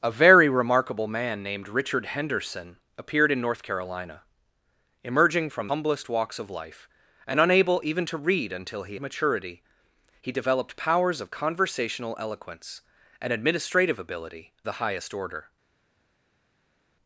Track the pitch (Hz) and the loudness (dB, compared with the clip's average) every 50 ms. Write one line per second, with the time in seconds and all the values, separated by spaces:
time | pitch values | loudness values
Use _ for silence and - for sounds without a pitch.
0 | - 117 110 113 156 180 190 180 160 143 131 127 120 120 123 127 127 - 120 104 | -2 -4 2 6 10 10 12 10 10 8 4 2 4 4 4 4 4 2 -4 -4
1 | 110 107 110 113 123 120 107 101 98 101 101 98 98 98 107 127 139 - - 123 | -2 -2 -2 -4 -2 -4 -4 -6 -6 -8 -8 -8 -10 -4 -4 -4 -2 0 -2 -2
2 | 107 - - 139 151 151 131 101 - - - 98 85 87 87 _ _ _ _ - | -2 -2 -4 -4 -2 -2 -2 -4 -4 -6 -8 -10 -10 -12 -18 _ _ _ _ -16
3 | - - - 151 151 147 143 127 120 120 117 - - - 101 92 92 92 90 90 | -12 -2 2 4 4 4 4 2 0 -2 -2 -4 -4 -4 -4 -4 -4 -4 -6 -6
4 | 90 85 76 - _ _ _ _ _ _ _ _ _ _ _ _ _ _ _ _ | -8 -10 -12 -18 _ _ _ _ _ _ _ _ _ _ _ _ _ _ _ _
5 | - 120 123 143 170 165 151 175 160 151 - - - 101 139 156 151 151 147 139 | -8 0 4 6 6 6 4 0 -2 -2 -4 -6 -2 -2 -2 0 0 0 -2 -2
6 | - - 117 113 113 110 - - 110 98 95 82 80 80 - - - _ _ _ | -2 -2 0 0 0 -2 -4 -10 -10 -8 -8 -10 -10 -10 -16 -20 -20 _ _ _
7 | _ _ _ _ - - 135 147 160 175 180 190 185 180 180 180 - 151 156 180 | _ _ _ _ -8 -2 2 4 4 6 6 4 6 4 2 0 0 -2 -2 -2
8 | 175 - 170 151 143 165 196 180 120 95 90 92 92 - 117 104 92 95 104 95 | -4 -4 -6 -4 -2 0 0 0 -2 -4 -8 -10 -10 -8 -8 -8 -8 -8 -10 -10
9 | 139 135 - - 156 147 123 98 95 90 87 _ _ _ _ _ _ _ _ _ | -10 -10 -4 -2 0 0 0 0 -4 -8 -14 _ _ _ _ _ _ _ _ _
10 | _ _ _ _ - 127 120 131 113 131 131 131 123 - - - - 160 165 180 | _ _ _ _ -10 -6 -6 -2 0 0 0 0 -2 -6 -10 -6 -2 0 2 2
11 | 180 185 175 135 104 - - - - 156 165 170 190 180 - - 120 113 - - | 2 0 -2 -4 -8 -10 -8 -6 -4 -4 -2 -2 -2 -2 -2 -4 -4 -4 -6 -8
12 | 123 113 113 - 110 110 107 - - - 85 82 - - - - _ _ _ _ | -8 -8 -8 -8 -8 -8 -8 -10 -12 -16 -16 -14 -14 -16 -16 -16 _ _ _ _
13 | _ _ _ _ - 123 123 110 117 151 175 160 - - - 185 185 175 135 98 | _ _ _ _ -4 -4 -4 0 0 0 0 0 -4 0 2 2 2 2 0 -4
14 | 90 85 90 85 82 82 80 82 80 _ _ _ _ 110 - - 117 107 98 90 | -6 -8 -8 -10 -10 -12 -14 -16 -20 _ _ _ _ -8 -6 -4 -4 -4 -4 -4
15 | - - - 101 95 85 87 78 - - _ _ _ _ _ _ _ _ _ _ | -6 -8 -8 -8 -8 -6 -8 -12 -14 -14 _ _ _ _ _ _ _ _ _ _
16 | _ _ _ _ _ _ _ _ _ _ _ _ _ _ _ _ _ _ _ _ | _ _ _ _ _ _ _ _ _ _ _ _ _ _ _ _ _ _ _ _
17 | _ | _